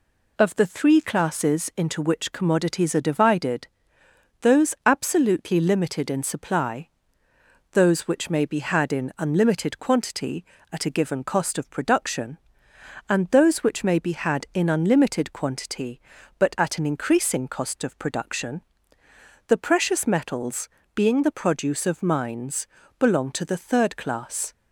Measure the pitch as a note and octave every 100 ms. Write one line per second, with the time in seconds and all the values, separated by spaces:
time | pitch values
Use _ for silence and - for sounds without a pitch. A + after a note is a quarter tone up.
0 | _ _ _ - G#3 - G3+ - D4 D#4
1 | - G3 D#3+ - D#3 D#3 - - D#3+ -
2 | D#3 E3 - - F3 D#3+ E3 - E3+ D#3+
3 | D3+ D3 A3 G3 C3 A#2+ - _ _ _
4 | _ _ _ _ A#3 C#4 D#4 - - C4+
5 | - F4+ A#3+ F3+ - F3 E3+ G3 E3+ -
6 | C#3 C3+ C3 E3 - F#3 B2+ A#2 E3 _
7 | _ _ _ _ _ _ _ G3+ F3+ E3+
8 | - E3 - D#3 D3 D3+ - F3+ C#3+ C3+
9 | C3 - D3+ D#3 A#3 F#3+ - - - B3+
10 | - - - D3 _ _ _ D#3+ D3+ -
11 | D3+ C3+ B2+ G3 - - - - D3 B3
12 | - - A#2 D3+ _ _ _ _ - -
13 | - G3 F3+ C4 D#4+ - A#3 - G3 E3+
14 | F3 E3 E3+ C#3+ - F#3 E3+ D#3 E3+ C4+
15 | C4+ - D3 - C#3 C3 - - B2+ B2
16 | _ - - _ F#3+ - E3 - D3+ D3
17 | - E4+ - D3 B2+ - C3 - C#3+ _
18 | D3 A#2 - - B2 D#3 _ _ _ _
19 | _ _ - _ _ A3 - F4 - F#4
20 | - F3 - B2 A#2+ - - _ _ -
21 | G#3 B3+ C#4+ - F#3 D#3 C#3+ C#3+ F#3 E3
22 | F3+ D3+ A#2+ A#2 B2+ - - _ _ _
23 | B3 E3+ C3 - E3+ F#3 - B3 G#3+ -
24 | - A#2 A#2+ - - _ _